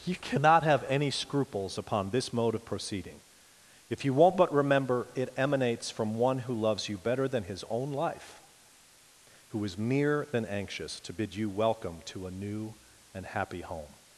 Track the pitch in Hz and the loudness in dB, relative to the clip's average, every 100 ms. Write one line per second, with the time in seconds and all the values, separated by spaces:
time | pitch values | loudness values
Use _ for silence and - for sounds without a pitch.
0 | - 180 - 247 160 165 156 139 - 139 | -4 -6 -2 4 6 6 6 4 4 2
1 | 143 - - 143 135 104 95 - 98 110 | 2 -2 -2 0 0 -2 -4 -6 -2 0
2 | 95 123 - 120 113 107 - 98 - 101 | 2 0 0 0 0 0 -6 -8 -6 -8
3 | 87 73 - - - - - - - 117 | -8 -16 -20 -20 -20 -20 -20 -20 -10 -4
4 | 139 131 175 185 180 143 139 139 131 123 | 0 6 6 8 4 6 6 4 4 0
5 | 110 - 127 - 135 139 123 117 - - | 0 -4 -4 0 0 2 2 0 -6 -4
6 | 110 110 123 131 120 117 110 101 - 101 | -2 2 2 2 -2 0 0 0 -4 -4
7 | 113 127 135 131 92 92 - 113 139 139 | -2 0 0 -2 -4 -10 -4 -4 -4 -2
8 | 165 - - - - - - - - - | -4 -4 -14 -20 -20 -20 -20 -20 -20 -20
9 | - - - - - 107 104 90 113 139 | -20 -20 -20 -20 -10 -6 -4 -4 0 2
10 | 147 147 - 120 110 101 95 - 78 - | 2 0 0 -4 -2 -4 -6 -8 -10 -10
11 | - 87 104 90 110 95 110 110 90 82 | -12 -6 -6 -4 -4 2 0 0 -6 -10
12 | - 98 92 92 101 107 110 113 - - | -14 -10 -10 -8 -8 -8 -8 -12 -20 -20
13 | - 95 92 107 95 90 85 85 73 - | -16 -12 -6 -4 -4 -6 -10 -10 -12 -20
14 | - | -20